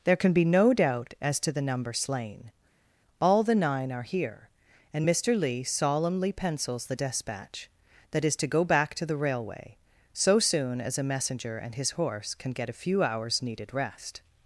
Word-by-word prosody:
There 180 +1 +6
can 185 0 +3
be 175 -1 +5
no 190 +9 +7
doubt 130 - +1
as 145 0 0
to 160 - +1
the 150 -1 -3
number 125 -3 -3
slain. 115 -2 -4 0.7
All 195 +6 +6
the 230 0 +3
nine 135 -8 +1
are 125 -1 -6
here, 175 +8 -5 0.4
and 155 +2 -1
Mister 170 +8 +3
Lee 130 - -1
solemnly 165 +8 0
pencils 145 -11 -4
the 130 - -5
despatch 135 -4 -6 0.4
that 155 0 -1
is 155 -2 +2
to 155 - -1
go 155 +5 +3
back 150 -4 +3
to 170 - -4
the 160 -2 -3
railway 125 -8 -4 0.4
so 195 +4 +5
soon 135 - +2
as 125 +3 -3
a 140 - -2
messenger 125 -4 -3
and 115 0 -10
his 135 -2 0
horse 115 - -4
can 130 - -8
get 120 -1 -6
a - - -7
few 185 - -1
hours' 110 -3 0
needed 115 -1 -8
rest. 135 0 -6
140 Hz, 185 wpm, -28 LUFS, 125-170 Hz, 0.7 s, no